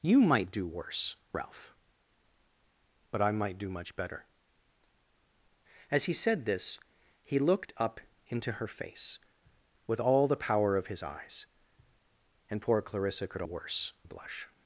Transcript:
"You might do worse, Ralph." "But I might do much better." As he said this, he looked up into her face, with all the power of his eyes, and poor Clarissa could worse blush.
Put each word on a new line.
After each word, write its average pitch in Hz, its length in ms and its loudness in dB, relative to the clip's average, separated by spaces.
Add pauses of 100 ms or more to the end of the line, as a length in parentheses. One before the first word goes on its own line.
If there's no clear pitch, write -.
"You 208 160 8
might 131 300 6
do 95 160 -2
worse, - 500 -6 (160)
Ralph." - 440 -8 (1400)
"But 104 100 0
I 104 100 4
might 104 280 -4
do 101 100 -6
much 87 260 -10
better." - 300 -8 (1700)
As 143 140 2
he 175 80 -2
said 202 320 0
this, 98 340 -2 (440)
he - 140 0
looked 170 400 2
up - 240 -2 (240)
into 117 280 -4
her 107 140 -6
face, - 520 -8 (680)
with 113 140 0
all 135 280 6
the 139 140 0
power 104 340 4
of 95 120 0
his - 160 -6
eyes, - 420 -10 (1040)
and 104 140 -6
poor 110 180 2
Clarissa 98 460 -4
could 90 160 -8
worse - 600 -6
blush. - 460 -14 (180)